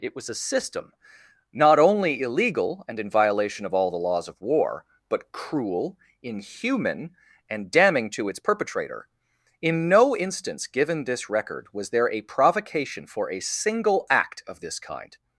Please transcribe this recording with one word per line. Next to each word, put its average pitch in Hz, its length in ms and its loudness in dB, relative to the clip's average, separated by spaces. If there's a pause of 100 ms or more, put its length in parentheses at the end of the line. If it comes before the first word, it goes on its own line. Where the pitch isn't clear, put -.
It 113 140 -10
was 127 140 -12
a 113 60 -8
system, - 560 -6 (600)
not 151 260 6
only 170 420 6
illegal 131 680 0
and 113 120 -8
in 104 100 -6
violation 104 560 2
of 87 80 -4
all 92 180 2
the 87 60 -4
laws 87 300 0
of - 140 -18
war, 95 460 0 (220)
but - 240 -4
cruel, 120 680 -4 (240)
inhuman, 120 880 -4 (380)
and 104 200 -8
damning 151 420 4
to 107 160 -4
its 95 120 -8
perpetrator. 82 680 -4 (540)
In 165 280 0
no 233 260 6
instance 180 500 -6
given 151 380 -2
this 123 240 -6
record 104 460 -4
was 101 160 -8
there 120 200 2
a 107 120 -4
provocation 151 840 0
for - 240 -6
a 92 100 -6
single 214 680 -2
act - 380 0
of 95 120 -14
this - 200 -10
kind. 58 380 -14 (200)